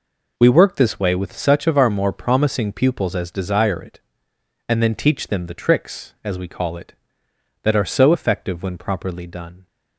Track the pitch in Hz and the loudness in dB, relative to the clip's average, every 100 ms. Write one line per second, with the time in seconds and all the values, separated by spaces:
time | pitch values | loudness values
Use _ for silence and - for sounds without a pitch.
0 | _ _ _ _ 123 131 190 - 120 - | _ _ _ _ 6 6 4 4 0 2
1 | 92 92 98 - - 139 - 139 123 101 | 0 0 -4 -4 0 2 2 2 2 2
2 | 98 - - 131 143 - 107 - 131 127 | -2 -2 -2 0 0 -2 -6 0 -2 0
3 | 95 90 87 98 90 101 110 87 - - | -4 -2 -4 -6 -2 0 0 -2 -8 -20
4 | _ _ _ _ _ _ - 113 113 110 | _ _ _ _ _ _ -4 0 0 2
5 | 147 147 - 95 87 85 - 160 - - | 0 0 -4 -6 -6 -6 0 0 -2 -16
6 | - _ 107 92 90 - 87 85 - _ | -18 _ -6 -6 -8 -4 -4 -4 -14 _
7 | _ _ _ _ _ _ 107 104 98 - | _ _ _ _ _ _ 0 0 0 2
8 | 135 170 - 101 - 87 95 90 - 95 | 4 4 0 -2 -4 -6 -6 -6 -6 -4
9 | 95 87 87 87 85 90 92 _ _ | -4 -8 -10 -12 -12 -16 _ _ _